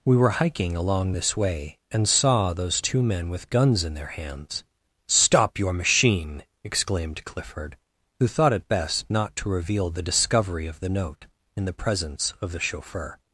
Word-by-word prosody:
"We 130 -2 +5
were 125 +5 +3
hiking 105 - -1
along 95 +2 -1
this 90 -1 0
way 80 -8 -4
and 110 -1 0
saw 115 -11 +4
those 90 -1 -1
two 130 - 0
men 95 -8 -2
with 90 +1 -9
guns 120 -7 +3
in 80 -2 -8
their 70 -4 -10
hands 75 -2 -9 0.5
stop - - +6
your 95 -3 -1
machine" 90 - +3 0.2
exclaimed 80 -5 -2
Clifford, - - -12 0.4
who - - +2
thought - - +3
it - - -6
best - - -1
not 105 -1 -2
to 105 - -5
reveal 95 0 -2
the 90 +1 -7
discovery 85 0 +2
of 80 0 -11
the 95 - -6
note 95 -6 -5 0.3
in 100 - -5
the 90 - -5
presence 90 -9 -3
of 85 - -7
the 85 - -8
chauffeur. - - -6
90 Hz, 175 wpm, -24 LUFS, 85-105 Hz, 0.5 s, stop